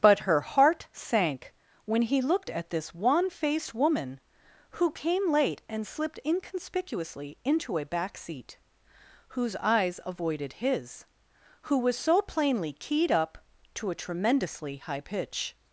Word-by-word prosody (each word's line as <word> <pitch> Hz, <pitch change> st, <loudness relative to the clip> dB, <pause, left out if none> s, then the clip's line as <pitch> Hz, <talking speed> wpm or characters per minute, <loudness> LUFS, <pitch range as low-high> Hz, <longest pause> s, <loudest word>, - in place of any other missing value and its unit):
But 210 Hz, -1 st, +10 dB
her 165 Hz, -6 st, +3 dB
heart 275 Hz, -, +5 dB
sank 170 Hz, -, -1 dB, 0.3 s
when 225 Hz, +2 st, +2 dB
he 265 Hz, +4 st, +2 dB
looked 360 Hz, +9 st, +1 dB
at 170 Hz, 0 st, -6 dB
this 160 Hz, -2 st, -3 dB
wan 265 Hz, -, +3 dB
faced 310 Hz, -6 st, -2 dB
woman 230 Hz, -, +1 dB, 0.5 s
who 345 Hz, -2 st, +1 dB
came 350 Hz, +4 st, 0 dB
late 295 Hz, -2 st, +2 dB
and 220 Hz, -1 st, -4 dB
slipped 310 Hz, +6 st, -5 dB
inconspicuously 330 Hz, -, -4 dB
into 290 Hz, -, +1 dB
a 145 Hz, -, -4 dB
back 175 Hz, +5 st, -3 dB
seat, 150 Hz, -7 st, -11 dB, 0.7 s
whose 240 Hz, -6 st, -2 dB
eyes 210 Hz, -5 st, +2 dB
avoided 160 Hz, -6 st, -4 dB
his, 235 Hz, -, -2 dB, 0.6 s
who 280 Hz, -3 st, +2 dB
was 245 Hz, 0 st, +1 dB
so 335 Hz, +7 st, +5 dB
plainly 270 Hz, -, 0 dB
keyed 300 Hz, -, 0 dB
up 160 Hz, -1 st, +2 dB, 0.4 s
to 205 Hz, -4 st, -3 dB
a -, -, -3 dB
tremendously 175 Hz, -, -1 dB
high 140 Hz, 0 st, -6 dB
pitch. 195 Hz, +8 st, -4 dB
225 Hz, 140 wpm, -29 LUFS, -, 0.7 s, But